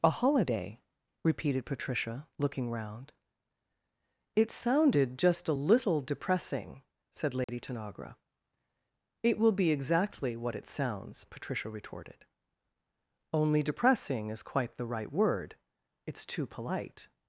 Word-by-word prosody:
A 165 - +9
holiday!" 130 - +1 0.4
repeated 145 -5 +1
Patricia, 130 0 -3
looking 140 -4 -1
round." 115 +4 -8 1.2
It 220 +1 +5
sounded 240 - +3
just 175 +1 +3
a 155 - +3
little 170 - +4
depressing," 145 -1 -3 0.3
said 145 -4 -3
Lady 125 -1 -3
Tanagra." 110 -7 -8 1.1
It 230 -1 +3
will 225 0 +6
be 190 -4 +3
exactly 145 - 0
what 120 0 -4
it - - -9
sounds," - - -5
Patricia - - -6
retorted;" 110 -1 -12 1.1
only 155 -1 +4
depressing 145 - +2
is 110 +1 -6
quite 130 -4 -3
the 120 - -4
right 115 -1 -5
word, 210 +8 +1 0.5
it's - - -5
too - - -3
polite. - - -6
140 Hz, 120 wpm, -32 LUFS, 120-180 Hz, 1.2 s, A